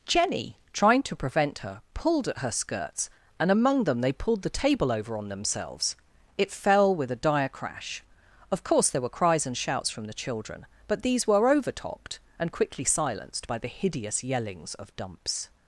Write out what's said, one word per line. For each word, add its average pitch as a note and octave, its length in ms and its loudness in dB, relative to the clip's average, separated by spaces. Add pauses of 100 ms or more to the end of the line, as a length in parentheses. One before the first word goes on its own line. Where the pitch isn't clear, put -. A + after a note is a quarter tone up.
Jenny, G3 500 0 (160)
trying A#3 300 6
to - 120 -6
prevent D3 440 0
her, G2 220 -10 (120)
pulled D#4 340 0
at - 120 -4
her B2 120 -2
skirts, - 580 -6 (300)
and E3 100 4
among A#3 360 4
them B2 160 2
they C3 100 2
pulled A3 300 0
the E3+ 80 -2
table A#3+ 420 2
over A2 260 -4
on G#2 120 -6
themselves. G2 680 -4 (420)
It G3 140 2
fell G3 420 6
with C#3 180 -2
a B2 60 -2
dire D3 320 2
crash. - 540 -12 (480)
Of F#3+ 120 -2
course D4 260 4
there C3+ 120 -2
were B2 80 -4
cries E3 360 2
and B2+ 100 -6
shouts - 340 -2
from A2 160 -8
the G#2+ 80 -10
children, - 520 -8 (220)
but G3+ 160 0
these B3+ 240 2
were A3 240 6
overtopped - 680 -2 (200)
and E3 120 -2
quickly - 320 -4
silenced B2 640 -2
by A#2 140 -4
the B2 80 -8
hideous B2 560 -4
yellings A2 520 -4
of - 220 -16
Dumps. - 520 -8 (180)